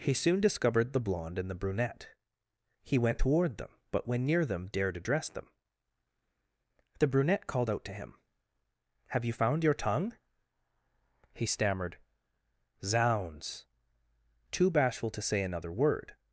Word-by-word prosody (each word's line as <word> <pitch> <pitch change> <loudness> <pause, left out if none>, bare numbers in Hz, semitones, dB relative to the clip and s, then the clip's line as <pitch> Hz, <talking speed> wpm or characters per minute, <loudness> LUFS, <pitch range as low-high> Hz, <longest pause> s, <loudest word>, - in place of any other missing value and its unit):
He 140 -3 +1
soon 175 +8 +3
discovered 120 - +3
the 130 - +3
blonde 90 -6 -4
and 90 0 -2
the 95 - -5
brunette. 100 +6 -3 0.7
He 140 - +1
went 120 -1 +2
toward 150 - +2
them, - - -11 0.2
but - - -2
when 125 +1 0
near 165 +4 +3
them 95 - -4
dared 95 -2 -1
address 85 - -1
them. - - -11 1.5
The 150 - +6
brunette 135 +9 +2
called 125 -4 0
out 105 - -2
to - - -9
him: - - -11 0.9
"Have 125 -2 -1
you 115 - 0
found 150 +8 +1
your 150 -2 +6
tongue?" 200 - -1 1.2
He 115 - -3
stammered: 95 -6 0 0.8
"Zounds!" 100 - 0 0.9
too 185 +1 +4
bashful 125 -7 +2
to 105 - -7
say 105 -1 +1
another 85 -2 -5
word. - - +1
115 Hz, 145 wpm, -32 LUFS, 95-140 Hz, 1.5 s, The